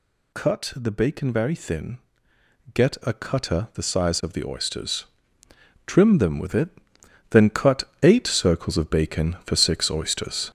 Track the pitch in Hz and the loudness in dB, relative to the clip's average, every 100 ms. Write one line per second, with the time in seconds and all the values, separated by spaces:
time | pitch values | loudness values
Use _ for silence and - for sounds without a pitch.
0 | _ _ _ - 151 208 - 139 117 104 | _ _ _ -4 -4 -4 -8 -8 -8 -2
1 | 120 - 135 117 120 170 - 80 - 127 | -2 -2 -4 -2 -2 -6 -6 -6 -6 -14
2 | _ _ _ _ _ _ - - 127 - | _ _ _ _ _ _ -6 0 0 0
3 | - - - 135 - 85 110 - - 92 | -8 -8 -6 -6 -2 -4 -4 -8 -4 -2
4 | 87 82 87 - 69 65 - - - - | 0 -2 -4 -6 -8 -8 -8 -8 -8 -10
5 | - _ _ _ _ _ _ _ - - | -10 _ _ _ _ _ _ _ 0 4
6 | 220 185 90 73 87 107 165 - _ _ | 6 6 2 0 -2 -2 -2 -8 _ _
7 | - _ _ 113 107 - 139 131 - _ | -20 _ _ 6 6 4 2 2 -8 _
8 | 151 240 - - 92 82 - 87 78 82 | 4 4 2 0 2 0 -2 -4 0 0
9 | 78 - 80 87 - - - 80 - 78 | 0 -2 -4 -4 -4 0 0 0 -2 -4
10 | 78 - - - - | -4 -6 -6 -8 -8